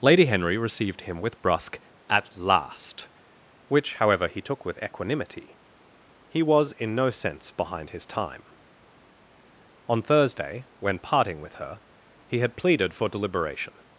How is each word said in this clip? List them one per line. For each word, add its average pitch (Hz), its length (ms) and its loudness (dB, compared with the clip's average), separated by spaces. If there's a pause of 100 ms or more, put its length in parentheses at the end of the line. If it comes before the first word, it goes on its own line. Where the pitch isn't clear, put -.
Lady 165 220 8
Henry 92 320 2
received 110 440 -4
him 87 200 -8
with 113 220 -6
brusque - 360 0 (300)
"At - 260 0
last," - 720 0 (600)
which, 143 280 0
however, 95 360 2
he 98 120 -8
took - 240 -8
with 87 160 -6
equanimity. 104 800 -8 (720)
He 160 120 -2
was 151 300 4
in 110 240 -4
no 127 160 2
sense - 400 -6
behind 87 400 -6
his 85 160 -10
time. 87 380 -6 (1500)
On 113 140 2
Thursday, 127 640 0 (120)
when 98 200 0
parting 104 420 0
with 76 140 -14
her, 69 260 -12 (460)
he 123 120 -2
had 120 180 -2
pleaded 131 360 2
for 110 140 -4
deliberation. 92 680 -4 (260)